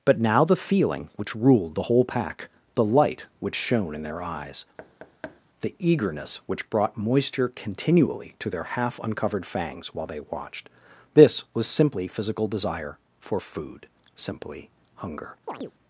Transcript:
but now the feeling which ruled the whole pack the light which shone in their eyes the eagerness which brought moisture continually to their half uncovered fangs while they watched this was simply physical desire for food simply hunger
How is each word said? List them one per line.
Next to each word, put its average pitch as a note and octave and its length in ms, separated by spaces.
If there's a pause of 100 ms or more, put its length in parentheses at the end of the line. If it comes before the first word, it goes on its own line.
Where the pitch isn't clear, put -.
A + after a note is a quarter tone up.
but G#2+ 160
now A2+ 240
the E3+ 120
feeling G2+ 600
which - 200
ruled A2 400
the F#2+ 80
whole A#2+ 220
pack G2 440 (240)
the A#2 100
light A#2+ 440 (120)
which - 160
shone G2 380
in D2+ 80
their D#2 200
eyes D2+ 440 (960)
the - 180
eagerness A2 680
which - 240
brought G#2+ 280
moisture B2 520
continually - 880
to - 140
their E2 140
half A#2+ 380
uncovered G#2 420
fangs D#2 500
while E2 120
they D#2 140
watched - 480 (460)
this D3 300 (100)
was A#2 100
simply A#2+ 420
physical G#2+ 440
desire E2 500 (220)
for G#2 180
food - 480 (300)
simply - 520 (280)
hunger - 400 (540)